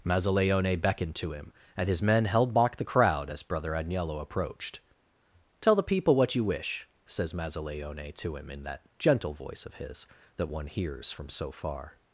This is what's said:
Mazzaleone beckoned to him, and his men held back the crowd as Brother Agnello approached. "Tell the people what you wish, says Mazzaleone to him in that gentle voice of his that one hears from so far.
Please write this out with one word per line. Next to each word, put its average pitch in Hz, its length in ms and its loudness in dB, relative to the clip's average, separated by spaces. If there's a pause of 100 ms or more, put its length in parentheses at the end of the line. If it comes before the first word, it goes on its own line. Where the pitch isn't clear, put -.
Mazzaleone 95 760 2
beckoned 87 360 0
to 80 160 -4
him, 76 220 -12 (240)
and 92 100 0
his 90 140 2
men 110 240 4
held 113 280 4
back 117 240 4
the 107 80 -2
crowd 78 460 4
as 73 120 -6
Brother 80 300 -2
Agnello 80 480 -2
approached. - 600 -6 (800)
"Tell 220 160 6
the 196 60 2
people 180 320 4
what 127 200 4
you 123 80 2
wish, 90 460 -4 (160)
says 87 300 -4
Mazzaleone 76 800 -6
to - 220 -4
him 69 140 -12
in 71 120 -10
that 69 260 -10 (100)
gentle 113 360 2
voice - 320 -10
of - 80 -16
his - 320 -10 (320)
that 85 100 0
one 76 200 -6
hears 73 440 -4
from 76 160 -10
so 71 240 -4
far. 71 480 -8 (140)